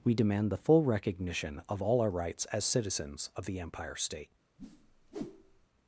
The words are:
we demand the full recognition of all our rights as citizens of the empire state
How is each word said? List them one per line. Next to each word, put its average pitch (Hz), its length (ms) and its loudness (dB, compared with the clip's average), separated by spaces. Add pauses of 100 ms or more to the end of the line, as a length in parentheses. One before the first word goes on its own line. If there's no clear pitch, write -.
we 120 120 4
demand 107 360 4
the 95 60 0
full 160 260 6
recognition 90 840 -2
of 98 120 -4
all 117 200 4
our 110 80 2
rights 87 360 -4
as 107 200 -4
citizens 87 720 -2
of 95 100 -8
the 95 140 -4
empire 85 360 -8
state - 360 -8 (1600)